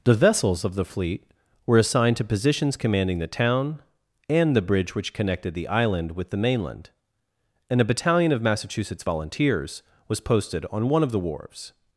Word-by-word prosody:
The 120 - +7
vessels 105 - +3
of 100 - -3
the 95 -1 -2
fleet 90 -4 -6 0.4
were 115 - +6
assigned 115 +2 +4
to - - -1
positions 140 +7 +1
commanding 95 -8 0
the 80 - -4
town 130 - 0 0.5
and 155 -1 +3
the 110 - +5
bridge 95 -1 -1
which 105 - -4
connected 95 -4 -3
the 85 -1 -7
island 95 -7 0
with 90 +1 -8
the 105 - -3
mainland, 120 +2 -2 0.8
and 125 - +2
a 120 - +5
battalion 170 +8 +3
of 135 -6 +1
Massachusetts 110 -1 -3
volunteers 85 - -2 0.3
was - - -3
posted - - -1
on 110 +4 -2
one 160 +3 +3
of 150 - +1
the 110 - -1
wharves. 85 -5 -8
110 Hz, 175 wpm, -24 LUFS, 95-130 Hz, 0.8 s, The